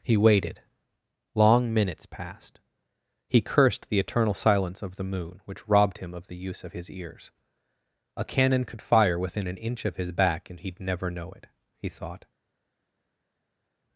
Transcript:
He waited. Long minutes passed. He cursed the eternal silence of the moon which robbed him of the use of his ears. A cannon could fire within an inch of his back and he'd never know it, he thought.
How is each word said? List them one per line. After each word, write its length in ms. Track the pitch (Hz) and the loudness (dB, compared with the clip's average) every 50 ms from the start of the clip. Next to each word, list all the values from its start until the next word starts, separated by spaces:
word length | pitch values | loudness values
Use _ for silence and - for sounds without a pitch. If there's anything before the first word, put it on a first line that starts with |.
| _ | _
He 140 | - 113 | 2 2
waited. 440 | 101 107 110 107 98 87 - - - _ _ _ _ _ _ _ _ _ _ _ _ _ _ _ | 6 6 6 6 4 2 -2 -10 -14 _ _ _ _ _ _ _ _ _ _ _ _ _ _ _
Long 380 | 110 107 107 117 123 123 117 113 | 4 6 6 6 4 2 0 0
minutes 320 | 110 104 92 82 _ - | 0 0 0 -4 _ -14
passed. 540 | _ - - 90 87 101 - - - _ _ _ _ _ _ _ _ _ _ _ _ _ _ _ | _ -12 -12 -10 -12 -12 -16 -20 -20 _ _ _ _ _ _ _ _ _ _ _ _ _ _ _
He 140 | _ - 139 | _ 2 2
cursed 480 | - - - 147 135 123 - - - _ | 2 2 2 4 4 4 2 -2 -8 _
the 100 | 107 98 | -2 -2
eternal 340 | 95 - - 120 113 107 101 | -2 0 0 0 0 0 -2
silence 480 | - - 117 104 101 95 90 92 - | 2 2 2 2 4 0 -4 -6 -8
of 140 | 107 92 90 | -10 -12 -8
the 80 | - 110 | -8 -6
moon 380 | 95 98 92 85 85 90 90 _ | -4 -4 -4 -6 -6 -10 -14 _
which 220 | - 98 - - | -14 -14 -12 -2
robbed 320 | - 104 101 104 101 - - | 2 4 4 4 4 0 -8
him 140 | 95 87 87 | -12 -10 -10
of 140 | 87 - | -12 -12
the 80 | _ 90 | _ -12
use 280 | 90 92 95 92 - - | -8 -8 -8 -8 -8 -10
of 100 | 87 - | -10 -10
his 160 | 87 85 - | -10 -10 -10
ears. 420 | - 92 87 82 - - - - _ _ _ _ _ _ _ _ _ _ _ _ _ _ _ _ _ | -10 -10 -10 -12 -12 -16 -20 -20 _ _ _ _ _ _ _ _ _ _ _ _ _ _ _ _ _
A 80 | - 107 | -8 -8
cannon 400 | - - 135 131 131 131 127 123 | -2 0 2 2 2 2 0 -2
could 160 | - - 107 | -4 -8 -16
fire 360 | - - 120 113 107 92 87 | -2 4 4 6 6 4 2
within 300 | 87 90 90 - 110 95 | 0 -4 -4 -4 -4 -4
an 100 | 90 92 | -4 -6
inch 280 | - 110 117 123 - - | -6 -6 -6 -6 -4 -4
of 100 | 104 - | -6 -4
his 160 | - 90 90 | -4 -6 -4
back 380 | 87 92 95 87 82 78 _ - | 0 2 2 2 2 -2 _ -14
and 100 | 90 76 | -16 -10
he'd 200 | 90 95 87 - | -10 -10 -10 -6
never 300 | 92 95 92 87 95 90 | -4 -4 -4 -2 -4 -6
know 220 | 87 87 87 82 | -6 -6 -10 -10
it, 160 | - - - _ _ _ _ _ _ | -14 -18 -20 _ _ _ _ _ _
he 100 | _ - | _ -10
thought. 380 | 92 - - - 82 87 95 - _ _ _ _ _ _ _ _ _ _ _ _ _ _ _ _ _ _ _ _ _ _ _ _ _ _ _ _ _ _ _ _ _ _ | -10 -8 -8 -12 -12 -12 -14 -18 _ _ _ _ _ _ _ _ _ _ _ _ _ _ _ _ _ _ _ _ _ _ _ _ _ _ _ _ _ _ _ _ _ _